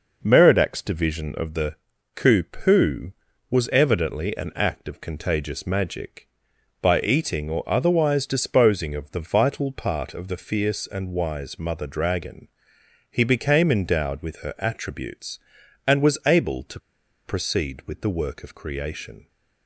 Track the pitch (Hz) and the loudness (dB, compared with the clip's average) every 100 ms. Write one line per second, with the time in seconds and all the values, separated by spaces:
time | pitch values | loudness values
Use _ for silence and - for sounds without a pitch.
0 | _ _ 104 131 175 101 78 - - 82 | _ _ 4 8 8 8 2 -2 -6 0
1 | 80 80 76 - 80 80 76 - _ _ | 0 -2 -6 -6 -6 -4 -4 -6 _ _
2 | _ - 139 107 - - - 202 92 60 | _ 0 4 4 2 -2 2 4 4 -2
3 | 76 - _ _ _ 127 120 135 147 98 | -10 -14 _ _ _ -2 2 2 4 2
4 | 80 69 87 - 82 - 95 - - 76 | 0 -2 -6 -4 -8 -2 -2 -2 -12 -10
5 | - 78 - 80 73 69 - 98 90 - | -8 -6 -2 -2 -2 -8 -4 -2 -2 -6
6 | - - _ _ _ _ _ _ 92 87 | -10 -14 _ _ _ _ _ _ 2 4
7 | - 143 - 80 76 80 - 107 165 175 | 2 0 0 -4 -2 -4 0 0 2 2
8 | 151 143 - 131 - 131 117 98 78 73 | 2 0 -2 -4 0 4 6 4 -4 -6
9 | 71 87 80 104 131 - 139 - 101 78 | -6 -10 0 2 2 0 -6 -4 -4 -2
10 | 67 - 92 90 - 107 104 101 - 95 | -4 -8 -8 -8 -4 -2 0 -2 -8 -8
11 | 92 87 82 76 69 - 85 82 73 76 | -4 -2 -2 -4 -8 -6 -6 -4 -6 -2
12 | 85 90 - - - _ _ _ _ _ | -2 -2 -6 -16 -20 _ _ _ _ _
13 | _ - 120 127 139 147 175 110 87 82 | _ -2 2 2 4 4 4 2 2 0
14 | 73 71 82 - 73 - 110 113 - 71 | 0 -4 -8 -8 -10 -4 -6 -4 -10 -8
15 | 62 - - - _ _ _ _ - 143 | -10 -10 -16 -16 _ _ _ _ 0 4
16 | 147 139 139 170 98 65 - - _ _ | 4 2 2 2 2 -6 -8 -16 _ _
17 | _ _ - 92 - 101 71 65 - 82 | _ _ -8 -6 -2 -2 -2 -8 -12 -4
18 | 107 85 71 - - - 80 69 73 78 | -4 -2 -4 -6 -16 -12 -8 -6 -6 -8
19 | - 53 _ _ _ _ | -14 -18 _ _ _ _